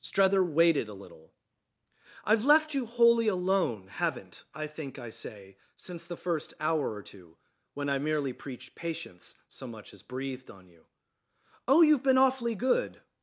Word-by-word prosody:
Strether 195 0 +3
waited 165 -7 +3
a 105 - -8
little. 90 -5 -15 0.9
"I've 215 +1 +3
left 305 +2 +5
you 265 -4 -1
wholly 235 -1 +4
alone; 180 - 0
haven't, 100 - -4
I 155 +1 -5
think 150 -2 -8
I 120 -3 -8
say, 100 -3 -9 0.2
since 170 -2 -8
the 175 -1 -6
first 170 -4 -3
hour 155 -3 0
or 105 -2 -8
two, 90 -4 -13 0.4
when 145 0 -3
I 140 -1 +1
merely 145 -2 -1
preached 130 0 -9
patience, 165 - -6
so 130 - -8
much 110 -3 -10
as 100 - -11
breathed 130 +3 -6
on 95 -3 -15
you." 85 -2 -24 0.8
"Oh 280 +6 +6
you've 305 -5 +6
been 265 -1 +4
awfully 260 -3 +3
good!" 260 - 0
155 Hz, 165 wpm, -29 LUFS, -, 0.9 s, Oh